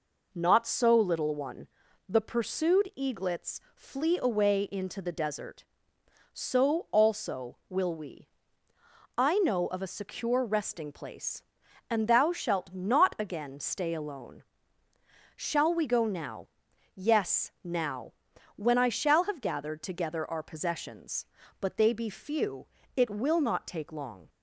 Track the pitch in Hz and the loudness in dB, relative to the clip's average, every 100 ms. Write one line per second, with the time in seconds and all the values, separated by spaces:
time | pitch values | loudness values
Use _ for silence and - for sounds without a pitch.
0 | _ _ _ 175 170 214 - - 233 233 | _ _ _ -2 4 4 4 2 4 4
1 | 190 165 151 151 135 - - _ _ _ | 4 0 0 -2 -6 -8 -16 _ _ _
2 | - 208 - 240 220 - 320 370 403 - | 0 0 0 -4 -4 -2 2 2 2 -4
3 | 269 202 185 175 - - _ _ - 269 | -6 -2 -4 -4 -6 -12 _ _ -12 -4
4 | 320 349 254 208 208 202 202 196 185 202 | 0 2 0 2 2 2 0 -4 -4 -4
5 | 175 165 151 143 123 - _ _ _ _ | -6 -4 -4 -4 -12 -14 _ _ _ _
6 | _ _ _ - - 254 277 330 - 208 | _ _ _ -12 -2 2 4 2 2 4
7 | 220 208 - 131 127 - _ 185 180 165 | 4 2 -6 -6 -8 -12 _ -2 -2 -4
8 | 147 - - _ _ _ _ _ _ - | -8 -12 -20 _ _ _ _ _ _ -20
9 | - - 269 392 339 185 175 180 185 - | -8 0 2 4 4 2 0 -2 -6 -6
10 | 202 - 233 247 233 208 - - 151 - | -10 -4 0 0 2 0 -2 -8 -10 -8
11 | 135 - - - _ _ _ - _ 226 | -12 -8 -10 -10 _ _ _ -20 _ -2
12 | 220 233 311 349 - 190 - 185 190 277 | 4 6 4 0 0 0 -2 -6 2 6
13 | 359 - 208 170 143 143 - - 170 160 | 6 4 -4 -4 -6 -8 -8 -4 -2 -2
14 | 151 139 107 76 _ _ _ _ _ _ | -4 -8 -12 -16 _ _ _ _ _ _
15 | _ - _ - - 294 311 339 269 240 | _ -20 _ -10 -2 2 2 2 2 2
16 | 226 185 139 107 95 _ _ _ _ - | 2 -2 -6 -8 -14 _ _ _ _ -4
17 | 190 220 185 - - _ 175 170 156 131 | 4 4 4 -4 -4 _ -6 -4 -4 -6
18 | 110 _ _ - - - 208 247 247 - | -10 _ _ -20 -20 -2 2 2 2 0
19 | 294 311 359 339 185 151 147 156 - 170 | 4 4 2 -2 -4 -4 -6 -8 -8 -4
20 | 160 160 156 160 - 156 175 165 - 107 | -4 -2 -4 -6 -8 -4 -2 -2 -8 -14
21 | 67 - - _ - _ 190 - 220 214 | -10 -10 -10 _ -20 _ -4 2 2 2
22 | 226 - - 302 180 131 135 _ _ - | -6 -8 -6 -2 -2 -4 -14 _ _ 0
23 | 247 208 269 330 269 185 - 170 147 156 | 0 2 2 2 2 -2 -4 -8 -6 -8
24 | 131 95 80 _ | -8 -10 -18 _